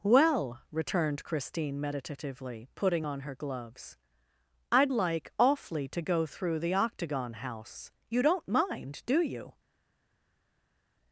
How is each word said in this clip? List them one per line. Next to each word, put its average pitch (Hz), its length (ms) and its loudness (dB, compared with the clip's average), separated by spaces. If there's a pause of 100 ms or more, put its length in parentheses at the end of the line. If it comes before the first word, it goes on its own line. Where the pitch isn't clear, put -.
Well," 214 580 6 (100)
returned 156 520 0
Christine 143 560 -4
meditatively, 135 960 -6
putting 170 320 0
on 139 160 -4
her 131 140 -8
gloves, 127 640 -8 (720)
"I'd 269 220 4
like 175 480 -2
awfully 190 500 2
to 175 120 -2
go 165 260 0
through 165 340 -2
the 170 140 0
Octagon 143 600 -2
House. 113 560 -10 (180)
You 240 140 2
don't 330 240 2
mind, 190 600 -2
do 294 140 4
you?" 135 340 -4 (1600)